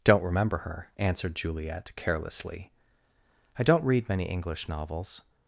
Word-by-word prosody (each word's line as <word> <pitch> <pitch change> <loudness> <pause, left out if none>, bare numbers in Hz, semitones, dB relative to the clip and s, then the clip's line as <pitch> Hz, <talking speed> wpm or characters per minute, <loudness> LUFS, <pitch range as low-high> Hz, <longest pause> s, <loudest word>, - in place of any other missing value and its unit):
"Don't 105 -3 +9
remember 95 +4 +1
her," - - -10
answered 90 -3 0
Juliet, 80 -1 -5
carelessly. - - -2 0.9
"I 125 - +1
don't 160 +2 +7
read 125 -3 +3
many 95 -2 0
English 85 -4 -4
novels. 80 +3 -5
90 Hz, 130 wpm, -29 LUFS, 80-105 Hz, 0.9 s, Don't